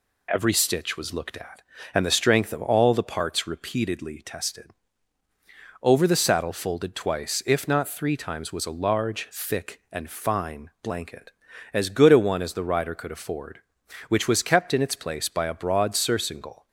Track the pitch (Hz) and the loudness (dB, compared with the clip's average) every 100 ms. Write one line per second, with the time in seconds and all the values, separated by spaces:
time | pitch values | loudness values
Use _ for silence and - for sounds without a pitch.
0 | _ _ - 98 113 104 - 85 - - | _ _ -4 0 2 2 0 -2 -6 -8
1 | 78 85 - - - - _ - - 95 | -8 -8 -8 -14 -16 -20 _ -20 -2 0
2 | 87 - - 110 104 78 101 110 120 117 | 2 2 4 4 2 -6 2 4 6 4
3 | - - 85 - - 82 - 127 98 85 | -2 -4 -2 -4 -6 -10 -6 -4 -4 -4
4 | 78 76 - 80 - - - _ _ _ | -8 -12 -14 -8 -8 -10 -20 _ _ _
5 | _ _ _ _ _ - - - 127 135 | _ _ _ _ _ -20 -20 -2 4 6
6 | 175 175 - 87 85 - 95 85 92 - | 6 2 4 2 0 -6 -4 -4 -6 -4
7 | 95 76 73 - - 135 - 143 143 - | -2 -2 -4 -6 0 0 2 -2 -2 -6
8 | 147 147 - 80 80 87 85 82 95 107 | -4 -4 -6 -8 -8 -8 -8 -2 0 0
9 | 113 110 - - - 101 - - _ 90 | -2 -6 -10 -10 -4 -4 -6 -18 _ -12
10 | 78 - - 104 82 73 76 _ 110 87 | -10 -4 -2 -2 -4 -10 -16 _ -8 -6
11 | 85 - - _ _ - - 104 95 104 | -8 -16 -20 _ _ -20 -4 -4 -2 8
12 | 151 143 101 92 87 - 87 87 82 82 | 10 10 8 0 -2 -4 -2 0 -2 -8
13 | 80 78 - 78 71 - _ _ _ - | -10 -10 -8 -8 -10 -20 _ _ _ -20
14 | - 110 - 113 - 170 - 131 135 - | 0 0 4 0 4 2 4 -2 0 -4
15 | 82 78 - 87 82 80 90 95 104 - | -6 -6 -4 -2 -4 -4 0 2 2 0
16 | - 113 - 76 73 - _ | 0 -2 -2 -8 -14 -18 _